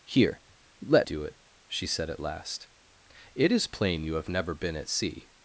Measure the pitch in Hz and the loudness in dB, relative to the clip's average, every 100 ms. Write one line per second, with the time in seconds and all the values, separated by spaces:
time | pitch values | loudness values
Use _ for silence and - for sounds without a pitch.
0 | - 139 92 - - - - - - 151 | 2 4 4 2 -18 -20 -20 -14 4 4
1 | - 76 76 - - - - - 92 - | 4 -4 -6 -10 -20 -20 -12 -8 -4 -4
2 | 80 - 76 82 - - - - - - | -4 -4 -6 -6 -10 -12 -14 -20 -20 -20
3 | - - - - 160 233 - - 98 82 | -20 -20 -14 0 4 4 0 0 0 2
4 | 78 80 78 90 85 78 87 78 - - | 0 -2 0 -2 -2 -2 -4 -4 -4 -2
5 | 95 60 - - | -2 -6 -16 -20